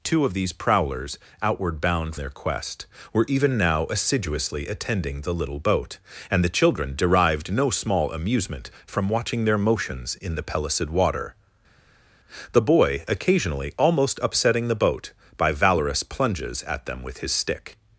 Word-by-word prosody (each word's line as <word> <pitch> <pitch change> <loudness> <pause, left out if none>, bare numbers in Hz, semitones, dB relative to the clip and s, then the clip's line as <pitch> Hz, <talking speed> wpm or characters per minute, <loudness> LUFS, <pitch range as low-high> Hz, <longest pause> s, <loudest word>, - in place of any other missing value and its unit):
Two 160 -4 +2
of 115 - -1
these 95 -2 -2
prowlers, 70 -2 0 0.2
outward 85 -5 -1
bound 80 -1 -1
their 70 -1 -7
quest, - - -6 0.3
were 110 +1 +3
even 135 -2 +2
now 80 -4 +2
assiduously 75 -1 -1
attending 70 0 -4
the 90 +3 -3
little 70 -4 -5
boat, - - 0 0.3
and 90 -2 +3
the 85 0 0
children 85 - +2
derived 90 -1 +3
no 135 +6 +2
small 95 -6 0
amusement 95 +6 -3 0.2
from 100 -1 -2
watching 115 0 -1
their 105 -1 +3
motions 100 - -1
in 80 - -7
the 75 - -5
pellucid 75 +1 -2
water, 90 +2 0 1.2
the - - +6
boy 70 +4 +4
occasionally 80 - 0
almost 145 -4 +3
upsetting 120 0 +3
the 115 - +1
boat - - 0 0.2
by 80 - +3
valorous 70 -1 +3
plunges - - -3
at - - -6
them 65 0 -7
with 65 +1 -11
his - - -3
stick. - - -2
90 Hz, 155 wpm, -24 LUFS, 75-110 Hz, 1.2 s, the